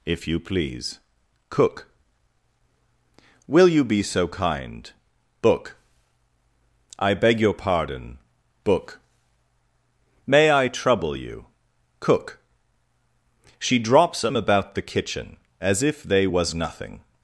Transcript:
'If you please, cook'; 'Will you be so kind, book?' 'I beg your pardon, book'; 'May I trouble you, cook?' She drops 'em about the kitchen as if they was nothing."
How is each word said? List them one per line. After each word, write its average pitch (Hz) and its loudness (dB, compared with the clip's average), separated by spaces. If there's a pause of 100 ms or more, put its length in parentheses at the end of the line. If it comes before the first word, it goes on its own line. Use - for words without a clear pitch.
'If 82 -4
you 80 -2
please, 69 -6 (500)
cook'; - 0 (1600)
'Will 180 6
you 156 4
be 107 2
so 92 0
kind, 67 -6 (500)
book?' - 2 (1200)
'I 98 0
beg 113 2
your 107 2
pardon, 69 -4 (460)
book'; - -2 (1300)
'May 151 6
I 139 2
trouble 98 -2
you, 60 -12 (540)
cook?' - -2 (1200)
She - 0
drops 135 2
'em 113 -2
about 101 0
the 95 -6
kitchen - -8 (220)
as 98 -2
if 147 -2
they 98 2
was 87 -2
nothing." 73 -10 (180)